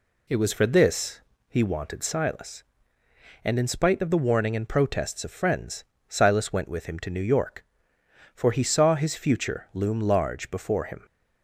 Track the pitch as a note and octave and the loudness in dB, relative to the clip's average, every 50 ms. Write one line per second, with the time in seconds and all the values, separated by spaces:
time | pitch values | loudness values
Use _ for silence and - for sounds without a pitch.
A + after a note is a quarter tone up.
0 | _ _ _ _ _ _ C#3+ A2 G#2+ G2+ - - G#2+ A2+ C#3 F3+ D#3 F2 - - | _ _ _ _ _ _ 0 0 0 0 2 2 2 4 6 6 6 6 4 -2
1 | - - - - _ _ _ _ _ _ - A#2+ A2+ G2 E2+ D2+ D2+ - - - | -8 -8 -12 -16 _ _ _ _ _ _ 0 0 2 2 0 -4 -6 -8 -10 -8
2 | - - - D#3+ D#3+ B2 - - - - - - _ _ _ _ _ _ _ _ | -8 -6 -4 -2 -2 -2 -4 -6 -14 -16 -16 -18 _ _ _ _ _ _ _ _
3 | _ _ _ _ - - - _ _ A2 A#2 B2 B2 B2 - - - F3+ F#3+ - | _ _ _ _ -20 -20 -20 _ _ -2 0 0 0 -2 0 2 2 2 2 2
4 | F#3 E3 F3+ E3+ C3+ A#2+ A#2 A2+ G#2+ A2 A2+ A2 A2 - - C#3+ C#3 - - - | 0 0 0 2 2 4 2 2 2 0 -2 -4 -6 -2 0 0 0 2 0 -6
5 | C2+ - - - - - - - - F#3 C3 C2 A#1 A#1+ - - - _ _ _ | -6 -6 -8 -10 -12 -12 -8 -2 -2 -2 0 -2 -4 -12 -14 -14 -16 _ _ _
6 | _ _ - - A2 G2+ G2+ G#2+ - - - F#2+ - - E2+ E2 - - E2 E2 | _ _ 2 4 4 6 6 4 0 -2 -4 -4 -4 -4 -8 -8 -8 -8 -10 -8
7 | - F2+ F2+ F#2 F#2+ G#2+ C#3 B2 - - _ - _ _ _ _ _ _ _ _ | -8 -6 -6 -4 0 2 2 0 0 -2 _ -20 _ _ _ _ _ _ _ _
8 | _ _ _ - - _ _ - - - A2+ C3+ A#2+ - - - D3+ D#3+ E3 C#3+ | _ _ _ -20 -20 _ _ 0 0 2 2 2 -2 0 2 4 4 4 4 2
9 | D3+ D#3 - - - D3+ B2 - - - - - - _ - F#2 G2+ G#2 A2 A2+ | -2 -4 -4 -4 0 0 0 0 0 -6 -6 -8 -10 _ -6 -4 -2 -2 -2 0
10 | G#2+ G2+ G2+ F#2+ D#2 B1+ B1 C2 - - - F#2 - - A2 F#2 D2+ - - - | 2 2 2 2 2 -2 -6 -10 -10 -8 -10 -10 -2 -2 -2 -2 -2 -6 -10 -14
11 | - _ _ _ _ _ _ _ | -16 _ _ _ _ _ _ _